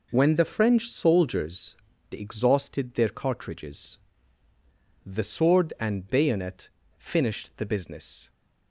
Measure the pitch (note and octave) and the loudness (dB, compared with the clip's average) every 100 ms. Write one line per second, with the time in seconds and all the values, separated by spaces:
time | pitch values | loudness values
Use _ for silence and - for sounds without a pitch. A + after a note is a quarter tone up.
0 | _ A#2+ C#3+ D#3+ D#3+ - A3+ A#3+ - - | _ 4 4 4 0 2 4 4 2 0
1 | E3+ F3 D3 F#2+ D#2 F2+ - - _ _ | 4 4 4 0 -2 -6 -8 -10 _ _
2 | _ - G#2 A2 B2 C#3 - - B2 A#2+ | _ -12 -8 0 2 2 0 -6 -4 0
3 | A2 - C#3 A#2+ - E2 D2 D2 - - | 0 0 -4 -4 -8 -10 -10 -10 -12 -14
4 | _ _ _ _ _ _ _ _ _ _ | _ _ _ _ _ _ _ _ _ _
5 | - G2 G#2+ - D#3+ F3+ E3 - A2 G2 | -8 -4 -4 2 4 4 2 -4 -4 -4
6 | F#2 B2+ D#3 G#2 F#2 - - _ _ _ | 0 0 2 0 -4 -10 -20 _ _ _
7 | - E3+ B2 G#2 - - G2+ G#2 E2+ D#2 | -2 0 0 -4 -12 -8 -4 -4 -4 -10
8 | - - - _ _ _ _ | -8 -8 -10 _ _ _ _